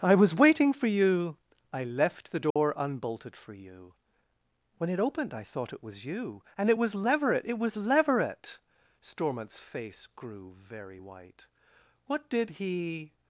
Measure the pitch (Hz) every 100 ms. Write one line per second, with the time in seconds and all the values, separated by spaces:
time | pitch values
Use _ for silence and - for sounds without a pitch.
0 | 180 190 202 160 302 311 285 269 233 202
1 | 190 180 175 147 _ _ _ 135 123 123
2 | 165 - - 165 151 147 147 147 143 135
3 | 117 113 120 - - 101 95 92 90 _
4 | _ _ _ _ _ _ _ _ 170 180
5 | 247 302 269 113 107 139 120 - 110 101
6 | 120 202 220 101 _ - 202 226 226 196
7 | 214 302 285 - - 233 226 214 208 285
8 | 302 247 131 - - - _ _ _ _
9 | - - 156 120 107 - - 139 110 -
10 | - - 123 101 92 92 98 110 98 95
11 | 95 92 90 - - _ _ _ _ _
12 | - 294 _ 233 226 151 196 180 170 165
13 | 151 _